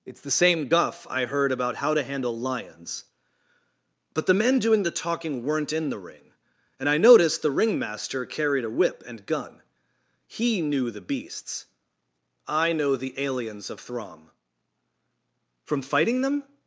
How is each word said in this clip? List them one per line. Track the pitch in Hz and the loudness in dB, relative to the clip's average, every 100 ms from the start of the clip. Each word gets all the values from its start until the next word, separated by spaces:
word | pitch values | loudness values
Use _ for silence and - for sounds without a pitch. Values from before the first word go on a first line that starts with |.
It's | - 123 | -16 -14
the | 143 | -4
same | - 180 165 135 | 2 4 2 2
guff | 170 135 - - | 2 2 -4 -6
I | 127 | -4
heard | 123 143 139 | -2 0 0
about | 127 123 117 | 0 -2 -2
how | 143 | 0
to | 151 | 0
handle | 127 139 123 117 | -2 -4 -4 -4
lions. | 127 123 92 82 85 - - _ _ _ _ _ _ _ _ _ _ | -4 -4 -8 -16 -14 -14 -16 _ _ _ _ _ _ _ _ _ _
But | - 160 | -2 2
the | |
men | 190 226 262 | 4 4 2
doing | 220 214 | 4 2
the | 180 | 2
talking | - 175 165 165 131 | -4 -4 -4 -4 -4
weren't | 123 151 147 | -2 -2 -2
in | 156 156 | -2 -2
the | 110 | -6
ring; | 87 76 - _ _ _ _ _ | -10 -18 -20 _ _ _ _ _
and | 135 | 0
I | 147 | 6
noticed | 220 233 165 - | 10 10 8 2
the | 151 | 0
ringmaster | 139 226 160 113 107 - 135 | 2 0 0 -4 -8 -6 -6
carried | 123 - 151 139 | -6 -2 0 0
a | 113 | -2
whip | 123 175 - | 2 2 0
and | 120 113 | -14 -14
gun. | 98 151 95 - _ _ _ _ _ _ _ | -4 -4 -4 -16 _ _ _ _ _ _ _
He | - 233 214 | -2 0 2
knew | 151 143 120 | 0 0 -2
the | 104 | -4
beasts. | 92 135 85 - - - - _ _ _ _ _ _ _ - | -6 -6 -6 -14 -10 -12 -14 _ _ _ _ _ _ _ -4
I | 151 165 | 0 2
know | 160 143 | 2 2
the | 131 131 - | 0 -2 -4
aliens | 139 131 113 104 98 | -4 -2 -4 -8 -10
of | 107 | -12
Throm." | - 123 98 80 80 _ _ _ _ _ _ _ _ _ _ _ _ _ | -8 -8 -8 -14 -20 _ _ _ _ _ _ _ _ _ _ _ _ _
"From | - 143 | -4 -4
fighting | 131 147 180 254 | 0 0 2 0
them? | 269 285 - _ | 0 -2 -6 _